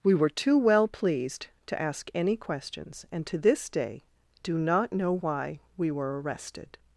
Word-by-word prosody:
We 195 -1 +7
were 155 -3 +4
too 275 - +3
well 220 -4 +7
pleased 145 - -2 0.2
to - - -4
ask 155 -2 -4
any 190 +6 +1
questions, 155 -10 -9
and 165 -2 -5
to 175 - -4
this 220 - +4
day - - -4 0.4
do 170 -3 -2
not 175 +8 +2
know 180 -1 +1
why 155 -4 -4 0.2
we 170 -4 0
were 140 -1 -4
arrested. 145 0 -9
170 Hz, 170 wpm, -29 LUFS, 150-195 Hz, 0.4 s, We